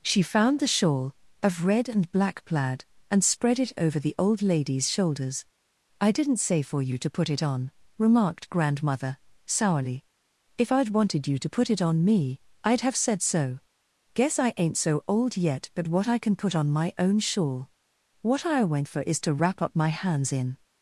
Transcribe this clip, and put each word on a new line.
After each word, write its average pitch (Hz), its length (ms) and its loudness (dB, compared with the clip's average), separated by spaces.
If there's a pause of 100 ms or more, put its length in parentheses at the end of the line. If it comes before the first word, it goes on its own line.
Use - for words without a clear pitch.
She - 180 2
found 226 380 2
the 277 80 0
shawl, 139 460 0 (300)
of 175 220 0
red 214 220 2
and 214 240 0
black 190 340 0
plaid, 131 400 -2 (240)
and 196 140 4
spread 240 360 2
it 254 180 -2
over 160 220 0
the 147 180 -2
old 202 240 2
lady's 147 480 0
shoulders. 135 580 -2 (560)
"I 208 100 4
didn't 269 260 0
say 165 260 0
for 143 180 -4
you 127 180 -2
to 156 120 -4
put 165 180 -2
it 143 140 -2
on," 131 280 -4 (260)
remarked 220 520 2
Grandmother, 143 720 -2 (260)
sourly. 139 600 -2 (520)
"If 240 140 0
I'd 262 200 2
wanted 196 360 0
you 139 120 0
to 156 100 -4
put 240 220 0
it 202 120 0
on 165 240 2
me, 165 340 2 (240)
I'd 233 180 2
have 254 140 -2
said 208 260 -2
so. 135 380 -2 (540)
Guess 277 260 0
I 247 180 0
ain't 165 200 0
so 156 300 0
old 226 300 0
yet 165 380 -2
but 175 120 -4
what 185 200 0
I 240 100 0
can 214 180 0
put 180 200 -2
on 151 140 2
my 156 280 0
own 190 220 2
shawl. 139 500 -4 (520)
What 254 240 -2
I 294 180 2
went 147 240 0
for 147 160 -4
is 165 180 -2
to 160 120 0
wrap 165 280 0
up - 140 -4
my 160 140 2
hands 156 440 -2
in." 127 240 -4 (240)